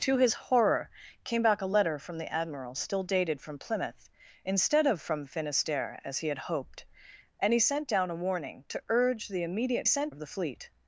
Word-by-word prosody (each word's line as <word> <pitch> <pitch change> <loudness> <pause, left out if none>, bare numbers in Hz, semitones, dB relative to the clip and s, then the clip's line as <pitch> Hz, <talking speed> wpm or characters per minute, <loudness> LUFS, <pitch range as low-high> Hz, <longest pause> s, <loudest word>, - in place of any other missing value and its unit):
To 265 0 +3
his 250 -3 +6
horror 245 -3 +3 0.3
came 235 -2 0
back 215 -2 +4
a 190 - -2
letter 190 -6 +2
from 165 +4 -10
the 160 - -6
Admiral 145 -6 -4
still 190 +8 -2
dated 180 -5 +1
from 145 0 -11
Plymouth, 220 +10 -5 0.3
instead 195 - +4
of 225 -11 +2
from 150 -3 -4
Finisterre, 150 0 -1
as 135 - -4
he 160 - -3
had 145 -2 -2
hoped, - - -6 0.5
and 205 +3 +3
he 235 - +5
sent 285 +6 +3
down 190 -6 +2
a 170 - -4
warning 175 -6 -4
to - - -5
urge 245 0 +2
the 185 -3 -3
immediate 225 +9 -1
sent 295 +1 +3
of - - -14
the 150 - -8
fleet. 155 -4 -6
185 Hz, 200 wpm, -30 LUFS, 155-230 Hz, 0.5 s, his